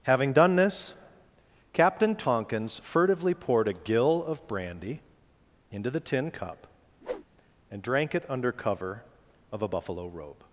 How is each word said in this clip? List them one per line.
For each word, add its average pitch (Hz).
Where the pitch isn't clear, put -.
Having 131
done 175
this, 190
Captain 190
Tonkins 113
furtively 175
poured 113
a 101
gill 127
of 156
brandy 92
into 107
the 156
tin 147
cup, -
and 101
drank 139
it 170
under 127
cover 98
of 107
a 104
buffalo 87
robe. 76